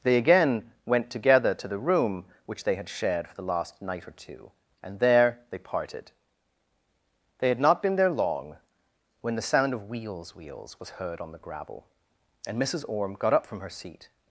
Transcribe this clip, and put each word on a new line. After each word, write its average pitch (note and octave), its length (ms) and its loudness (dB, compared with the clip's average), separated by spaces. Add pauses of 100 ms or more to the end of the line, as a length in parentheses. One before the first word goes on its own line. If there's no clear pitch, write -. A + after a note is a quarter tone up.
They B2+ 140 6
again C3 460 6 (220)
went A#2+ 240 2
together A#2+ 440 6
to - 140 -8
the G2 100 -4
room A2+ 480 0 (200)
which - 180 -10
they G2+ 120 2
had F#2 140 -10
shared F2+ 380 -2
for - 80 -20
the F#2 120 -8
last F2 340 -4
night F#2 260 -8
or - 40 -16
two, - 400 -18 (320)
and G2 160 -12
there A#2+ 400 6 (120)
they F#2+ 60 -10
parted. - 540 -8 (1300)
They B2+ 100 2
had A#2+ 100 0
not D#3 240 4
been G3 120 0
there F#3+ 140 2
long D#2 460 -2 (680)
when A#2 140 -4
the A2+ 60 -4
sound C3+ 320 0
of G#2 160 -10
wheels G#2+ 460 -10
wheels C#2 440 -14
was - 120 -14
heard E2+ 300 -8
on E2 100 -10
the D#2+ 60 -14
gravel, D2 480 -12 (640)
and A2 100 -6
Missus C3+ 280 -2
Orme G2+ 280 -4
got A2 200 0
up D#3 120 2
from G#2 140 -12
her F#2 100 -12
seat. - 400 -16 (220)